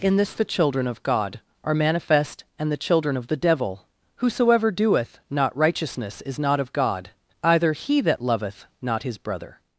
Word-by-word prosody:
"In 195 0 +3
this 205 0 +1
the 220 - 0
children 140 -10 +1
of 120 -2 -7
God - - -1 0.2
are 155 - 0
manifest, 155 -1 +2
and 155 0 -2
the 150 - -1
children 155 -5 +1
of 125 -2 -5
the 155 - -1
devil: 130 - 0 0.3
whosoever 235 -2 +3
doeth 205 - +1
not 140 -2 0
righteousness 145 -8 -1
is 135 0 -8
not 145 -1 +2
of 135 -2 -4
God, - - -1 0.3
either 165 -1 +5
he 285 - +1
that - - +2
loveth 110 -5 -2 0.2
not 115 -3 -2
his 120 -5 -6
brother." - - -8
150 Hz, 180 wpm, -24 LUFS, 125-170 Hz, 0.3 s, either